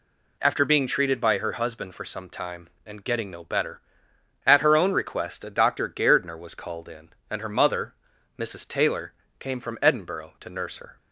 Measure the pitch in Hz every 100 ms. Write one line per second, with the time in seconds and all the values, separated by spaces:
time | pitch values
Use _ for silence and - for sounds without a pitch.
0 | _ _ _ _ 143 - 135 151 131 -
1 | 135 127 113 101 107 98 120 113 92 -
2 | 95 98 92 - 90 87 85 _ - 104
3 | 110 120 101 85 85 104 85 85 _ _
4 | _ _ _ _ - 139 151 156 190 160
5 | - 92 87 - 104 101 117 - 110 -
6 | 113 143 87 82 85 - 95 82 82 80
7 | 82 _ _ 107 110 107 143 95 104 _
8 | _ _ _ - 117 - - - 151 95
9 | 82 _ _ _ 135 127 123 117 147 131
10 | 85 82 80 _ - 92 87 - - -
11 | _